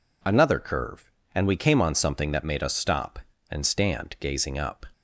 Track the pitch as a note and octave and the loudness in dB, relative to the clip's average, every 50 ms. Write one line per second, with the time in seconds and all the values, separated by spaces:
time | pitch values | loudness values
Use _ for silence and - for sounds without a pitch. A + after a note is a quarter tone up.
0 | _ _ _ _ _ F#2+ G2+ C3 D#3+ C#3 F2 - - - - C2 A#1+ - - - | _ _ _ _ _ 2 4 4 6 4 2 -2 -2 -4 -4 -4 -4 -6 -10 -16
1 | _ _ _ _ _ _ _ F#2+ G2 G2 G2 F2+ - D3+ D3+ C3 F2+ D#2+ D2+ - | _ _ _ _ _ _ _ 0 2 2 2 2 4 4 4 6 4 4 2 2
2 | - D#2 C#2 - D#2 D2 D2 C#2+ - D#2 D2 C#2 C2+ C2+ - - - - E2 C#2 | 0 0 0 0 -2 0 0 -2 -2 -2 -4 -2 -2 -4 -4 -2 0 0 -2 -2
3 | - - _ - - _ _ _ _ _ - D2+ D2 - - - G2+ G2+ D2 A#1 | -2 -8 _ -18 -18 _ _ _ _ _ -8 -2 -2 -2 0 0 0 0 0 -4
4 | - - - _ - C#2+ C#2 C2 - C#2+ C2+ C#2 D2 - - _ - - _ _ | -8 -12 -12 _ -6 -4 -2 -2 -4 -4 -4 -4 -4 -6 -6 _ -18 -18 _ _